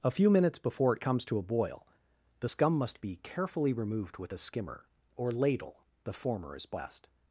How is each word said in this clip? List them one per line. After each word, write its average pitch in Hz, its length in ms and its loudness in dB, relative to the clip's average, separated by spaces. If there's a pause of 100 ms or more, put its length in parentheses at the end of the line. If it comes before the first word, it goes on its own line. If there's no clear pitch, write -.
A 127 80 4
few 208 200 6
minutes 180 260 6
before 127 380 2
it - 60 -16
comes 127 240 2
to 113 120 0
a 98 60 0
boil, 98 440 -2 (520)
the 120 100 -2
scum 156 320 2
must 123 220 -2
be 92 160 -6
carefully 165 560 -2
removed 107 440 -4
with 92 160 -10
a 92 60 -10
skimmer, - 520 -6 (260)
or 123 160 -2
ladle, 123 560 -2 (180)
the 104 80 -6
former 92 420 -4
is 67 120 -10
best. - 420 -10 (220)